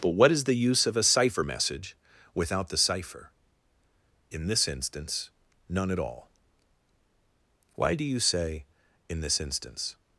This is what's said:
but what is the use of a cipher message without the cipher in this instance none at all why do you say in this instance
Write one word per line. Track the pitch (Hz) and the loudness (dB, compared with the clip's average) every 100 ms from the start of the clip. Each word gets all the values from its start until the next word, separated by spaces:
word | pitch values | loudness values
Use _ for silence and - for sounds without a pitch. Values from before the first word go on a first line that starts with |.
but | 90 | 0
what | 87 139 | 6 6
is | 160 | 6
the | 135 | 2
use | 123 123 127 120 | 2 2 2 2
of | 113 | 2
a | |
cipher | 107 127 127 - | 4 4 4 0
message | 71 62 - 69 92 - _ - - | -4 -2 -4 -4 -10 -16 _ -20 -8
without | - 85 95 95 | -4 -2 -2 -2
the | 87 | 0
cipher | - 92 90 - - _ _ _ _ _ _ _ _ _ _ | 0 0 -6 -16 -20 _ _ _ _ _ _ _ _ _ _
in | 80 82 | -6 0
this | 110 - | 0 0
instance | 67 - 71 76 - - _ _ _ - | -2 -6 -8 -8 -8 -8 _ _ _ -4
none | 90 95 | -2 0
at | 90 | 0
all | 64 60 - _ _ _ _ _ _ _ _ _ _ _ _ _ _ - | -4 -8 -20 _ _ _ _ _ _ _ _ _ _ _ _ _ _ -2
why | - 165 | 0 0
do | |
you | 147 123 | -2 0
say | - 90 82 78 - _ _ _ _ | 0 0 -2 -6 -12 _ _ _ _
in | 82 | -6
this | 76 - | -2 -2
instance | 76 69 64 - - - _ | -4 -6 -10 -10 -10 -12 _